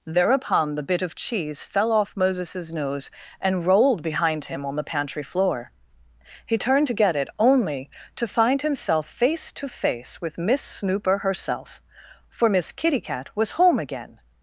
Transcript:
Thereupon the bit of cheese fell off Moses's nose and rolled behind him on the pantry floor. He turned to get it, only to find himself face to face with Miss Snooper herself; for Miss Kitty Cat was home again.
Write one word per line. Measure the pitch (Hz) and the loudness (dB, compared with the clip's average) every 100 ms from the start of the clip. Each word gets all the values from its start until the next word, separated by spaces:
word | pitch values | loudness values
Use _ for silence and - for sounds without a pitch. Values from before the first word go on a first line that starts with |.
| - | 0
Thereupon | 165 180 262 - 180 151 | 0 2 0 2 0 2
the | 147 | -4
bit | 143 175 | -2 -2
of | 180 | -2
cheese | - - 220 151 147 | -6 -6 -4 -4 -6
fell | - 196 226 | -4 -2 2
off | 220 208 - | 0 0 0
Moses's | 185 185 175 185 165 | 0 0 -4 -4 -4
nose | 160 143 139 - - - - | -4 -4 -4 -8 -12 -20 -4
and | 190 185 170 | -2 0 4
rolled | 196 269 190 | 4 4 2
behind | 160 147 165 156 | -4 -2 0 -2
him | - 139 | -6 -6
on | 139 | -4
the | 143 | -6
pantry | 147 151 143 156 | -4 -4 -4 -6
floor. | 143 185 190 127 120 _ _ _ - _ - - | -4 0 0 0 -8 _ _ _ -20 _ -20 -20
He | - 226 | -4 -2
turned | - 269 294 | 2 2 2
to | |
get | 214 202 151 | 2 2 2
it, | 139 - | -4 2
only | 233 269 180 139 135 - - | 4 4 2 -4 -8 -18 -16
to | - | -6
find | 226 - 226 269 | -2 2 2 2
himself | 302 277 - 160 151 | 0 -2 2 0 0
face | - 254 320 - | 0 0 2 -4
to | - - | -4 -8
face | - 175 120 - - | -2 -2 -2 -6 -6
with | 165 - | -6 -2
Miss | 175 277 | 0 0
Snooper | - - 190 196 185 196 | 0 -2 -2 0 0 0
herself; | 196 185 - 123 139 - _ - - - _ | 0 -2 -2 -2 -6 -20 _ -20 -20 -20 _
for | - 226 | 0 2
Miss | 190 - | 4 0
Kitty | - 330 302 | 0 0 0
Cat | - 131 - | -2 -8 -6
was | - 214 | -2 -2
home | - 359 254 | 4 4 4
again. | 143 127 117 113 _ _ | -2 -8 -10 -20 _ _